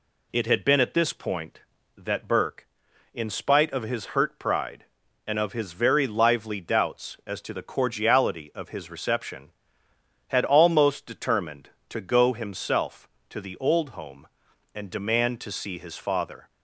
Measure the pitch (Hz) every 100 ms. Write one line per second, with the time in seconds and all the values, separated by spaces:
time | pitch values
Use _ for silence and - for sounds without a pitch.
0 | _ _ _ 120 113 113 139 143 123 170
1 | 160 - 113 90 80 - _ _ _ -
2 | 92 101 104 117 82 - _ _ _ _
3 | _ - 110 - - 143 156 135 110 120
4 | - 139 147 _ 117 85 62 65 _ _
5 | _ _ - 107 107 117 98 87 120 147
6 | 131 107 117 120 110 104 87 113 85 -
7 | - - - 101 - 95 - - 127 104
8 | 107 131 117 82 73 104 90 104 85 85
9 | - 117 - 69 71 _ _ _ _ _
10 | _ _ _ 127 123 143 170 165 143 139
11 | - - - 110 82 71 - _ _ 113
12 | 92 123 123 113 107 95 - 127 76 -
13 | - _ _ 107 95 92 135 170 147 101
14 | 76 67 - _ _ _ _ 107 101 104
15 | 104 117 120 120 - - 101 87 85 -
16 | - 92 80 76 - _